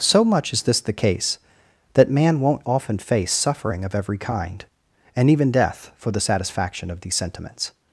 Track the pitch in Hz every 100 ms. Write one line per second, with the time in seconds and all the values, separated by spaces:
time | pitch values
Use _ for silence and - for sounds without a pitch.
0 | - 196 226 202 - 117 - 117 - 104
1 | 110 87 - - _ _ _ _ _ -
2 | - 139 160 156 135 135 - 131 - 104
3 | - 117 90 - 143 143 107 87 95 104
4 | 98 101 - 113 90 92 - _ _ _
5 | _ - 131 151 139 127 92 - - _
6 | 117 101 - 98 95 - 98 - 90 87
7 | 92 - 90 - 80 - - _ _